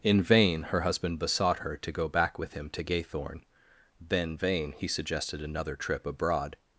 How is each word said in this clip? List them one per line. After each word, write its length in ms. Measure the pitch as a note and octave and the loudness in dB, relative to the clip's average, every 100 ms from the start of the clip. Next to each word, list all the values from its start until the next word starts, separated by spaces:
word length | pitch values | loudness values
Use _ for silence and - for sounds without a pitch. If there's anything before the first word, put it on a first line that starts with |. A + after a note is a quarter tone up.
In 200 | G#2+ G2+ | 6 4
vain 400 | F2 A2+ G2+ E2 | 8 8 8 2
her 180 | - F2+ | -2 0
husband 380 | E2+ - F2 E2 | 0 0 -2 -2
besought 400 | E2 - F2+ - | -2 2 2 0
her 180 | D#2+ D2+ | -4 -6
to 140 | - | -6
go 160 | D#2+ D#2+ | -4 0
back 320 | E2+ E2+ - | 2 2 -2
with 140 | D#2+ | -8
him 160 | - D2 | -8 -8
to 120 | - | -8
Gaythorne; 600 | D#2+ F2 - D2+ D2 D2+ _ _ _ _ _ _ | -2 -2 -2 -6 -6 -10 _ _ _ _ _ _
then 360 | E2+ F#2 E2 D#2+ | -2 0 0 -2
vain 360 | F#2 F#2 D2+ - | 0 0 -2 -6
he 100 | F2+ | -4
suggested 540 | - D#2+ D#2 - D2+ | -4 -2 -4 -4 -6
another 340 | D2+ D#2 D#2 C#2+ | -6 -4 -4 -6
trip 300 | - D2 - | -4 -4 -4
abroad. 500 | C#2 E2+ D#2+ D2 - _ | -2 0 0 -2 -10 _